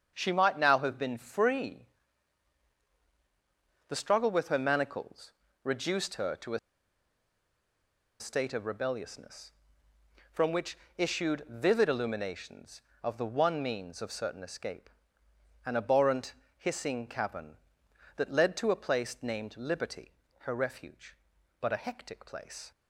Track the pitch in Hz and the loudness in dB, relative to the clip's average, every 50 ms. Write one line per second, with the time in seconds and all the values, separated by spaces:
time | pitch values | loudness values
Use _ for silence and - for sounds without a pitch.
0 | _ _ _ - - 196 180 185 190 196 190 151 151 143 139 131 147 135 127 123 | _ _ _ -4 -2 2 4 6 6 6 6 6 6 8 8 8 6 0 0 -2
1 | 139 127 123 117 - - - 202 214 247 262 269 196 107 - - - _ _ _ | -2 -2 -2 -6 -8 -6 2 4 4 4 4 0 -4 -6 -10 -14 -20 _ _ _
2 | _ _ _ _ _ _ _ _ _ _ _ _ _ _ _ _ _ _ _ _ | _ _ _ _ _ _ _ _ _ _ _ _ _ _ _ _ _ _ _ _
3 | _ _ _ _ _ _ _ _ _ _ _ _ _ _ _ _ _ _ 143 - | _ _ _ _ _ _ _ _ _ _ _ _ _ _ _ _ _ _ -8 -8
4 | - - 202 226 233 226 190 175 156 - 156 135 131 139 143 143 139 - - - | 2 4 4 4 4 4 2 2 2 2 0 2 4 4 4 2 2 -2 -4 -8
5 | - - - - - - _ _ _ _ _ _ _ 135 131 123 - - 185 196 | -8 -10 -16 -20 -20 -20 _ _ _ _ _ _ _ -2 -2 0 0 0 0 0
6 | 185 - - - 104 87 78 - - 120 113 110 _ _ _ _ _ _ _ _ | -2 -4 -4 -4 -2 -2 -2 -4 -6 -4 -4 -4 _ _ _ _ _ _ _ _
7 | _ _ _ _ _ _ _ _ _ _ _ _ _ _ _ _ _ _ _ _ | _ _ _ _ _ _ _ _ _ _ _ _ _ _ _ _ _ _ _ _
8 | _ _ _ _ - - - - 131 131 131 117 104 107 104 104 127 131 127 113 | _ _ _ _ -16 -4 -4 -2 -2 -2 -4 -4 -4 -4 -4 -2 -4 -4 -4 -4
9 | - - - - - - - - - - _ _ _ _ _ _ _ _ _ _ | -8 -12 -14 -18 -18 -18 -18 -18 -20 -20 _ _ _ _ _ _ _ _ _ _
10 | _ _ _ - - _ _ - 160 160 170 175 170 - - - - _ _ - | _ _ _ -20 -20 _ _ 2 2 2 2 -2 -2 -4 -14 -14 -20 _ _ -2
11 | 175 165 - - 175 156 151 147 - - 117 117 113 180 226 226 220 160 135 123 | 0 0 0 0 0 0 0 -2 -4 -12 -8 2 4 4 6 6 6 4 4 2
12 | 123 117 110 104 101 98 90 - - - - - - - - - _ _ _ _ | 0 0 0 -2 -4 -4 -6 -8 -12 -16 -16 -18 -18 -20 -20 -20 _ _ _ _
13 | - 117 110 113 120 110 117 135 160 170 170 151 139 127 113 101 92 87 82 - | -4 -4 -2 -2 -4 -2 2 4 4 4 4 0 -2 -2 -4 -4 -8 -12 -8 -8
14 | 113 98 - - 117 98 - 95 92 - - - - 107 90 - _ - _ _ | -8 -8 -6 -4 -4 -4 -4 -6 -12 -12 -12 -8 -6 -8 -8 -8 _ -20 _ _
15 | _ _ _ _ _ _ _ _ _ _ _ _ _ 127 120 117 104 113 131 139 | _ _ _ _ _ _ _ _ _ _ _ _ _ -2 -2 -2 4 6 6 6
16 | 139 139 131 131 127 - - - _ _ _ _ - 180 165 - - 147 127 120 | 6 6 4 2 -4 -10 -16 -18 _ _ _ _ -4 -4 -4 -2 -4 -4 -4 -4
17 | 117 117 - 127 107 101 - 87 78 76 78 _ _ _ _ _ _ _ _ _ | -6 -8 -4 -4 -4 -2 -4 -10 -12 -12 -18 _ _ _ _ _ _ _ _ _
18 | - - _ - 147 - 139 143 165 185 185 - - 220 185 - - - 139 123 | -20 -18 _ -4 -2 0 4 4 4 4 2 0 2 2 0 0 2 0 0 0
19 | 120 117 - - - 120 113 107 107 107 - 110 120 143 170 - 123 - - - | 0 -4 -8 -6 -4 -4 -4 -4 -6 -10 -10 -10 -4 -4 -2 -2 -2 -6 -6 -14
20 | - - _ _ _ _ _ _ - - 123 120 131 123 - - - 78 - _ | -16 -18 _ _ _ _ _ _ -6 -6 -2 -2 -2 -2 -4 -12 -18 -18 -18 _
21 | - - - _ _ _ _ _ _ _ _ _ - 113 104 - - 247 233 - | -20 -20 -20 _ _ _ _ _ _ _ _ _ -2 0 0 0 -4 -8 -8 -8
22 | - - - _ - - - - - - - - - - _ _ _ | -14 -16 -16 _ -14 -12 -12 -12 -12 -12 -14 -16 -16 -16 _ _ _